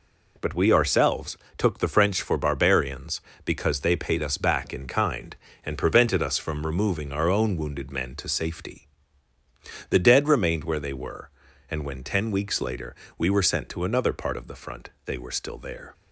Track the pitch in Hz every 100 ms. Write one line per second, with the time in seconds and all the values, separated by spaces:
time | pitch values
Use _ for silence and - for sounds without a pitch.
0 | _ _ _ _ - 87 104 90 71 117
1 | 139 65 76 - - - 120 - 82 -
2 | 101 95 - 78 73 71 87 95 69 65
3 | 67 - - - - 78 82 69 87 87
4 | - 82 73 - 87 73 65 65 67 -
5 | 110 60 57 - - - - 73 82 117
6 | 120 90 71 - - 76 78 85 107 80
7 | 71 71 82 101 110 85 76 69 69 67
8 | 64 64 - - 82 82 - - _ _
9 | _ _ _ _ _ _ - - - 95
10 | 90 131 147 135 87 80 82 78 71 69
11 | 64 - - _ - _ _ 78 71 65
12 | 65 98 110 101 101 - 64 64 60 -
13 | - _ 87 101 92 80 - 87 92 120
14 | 98 67 - 62 60 - - 57 - _
15 | - 65 62 - - 57 65 62 - -
16 | _